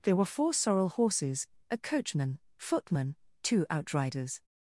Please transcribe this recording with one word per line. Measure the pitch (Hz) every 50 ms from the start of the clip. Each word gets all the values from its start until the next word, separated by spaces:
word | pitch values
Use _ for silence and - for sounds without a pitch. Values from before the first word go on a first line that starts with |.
| -
There | 208 185
were | 185 196
four | - - - 294 339 311
sorrel | - - 220 196 190 190
horses, | 180 - - 233 220 - - 147 135 131 135 - _ - - - _
a | 240
coachman, | 226 - - 302 285 - - - 151 135 135 135 - - - - _
footman, | - - 330 - - - 175 139 131 135 147 _ - - _ _
two | - - 247 202 156 -
outriders. | 170 151 143 - - 147 135 131 127 135 127 131 - - _ _ _ _ _